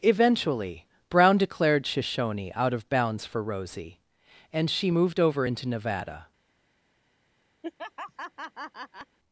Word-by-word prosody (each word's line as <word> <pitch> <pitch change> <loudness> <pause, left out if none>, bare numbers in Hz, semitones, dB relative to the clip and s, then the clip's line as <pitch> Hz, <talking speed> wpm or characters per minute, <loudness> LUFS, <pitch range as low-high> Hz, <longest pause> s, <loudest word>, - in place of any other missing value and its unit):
Eventually 150 - +2 0.2
Brown 180 +3 +7
declared 155 -8 +1
Shoshone 110 -9 -3
out 125 0 0
of 115 -4 -7
bounds 115 -6 -1
for 115 - -6
Rosie 95 -5 -9 0.5
and 160 +1 -1
she 190 +6 0
moved 175 +1 +1
over 155 -6 +2
into 125 0 -4
Nevada. 115 -3 -6
130 Hz, 95 wpm, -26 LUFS, 110-170 Hz, 0.5 s, Brown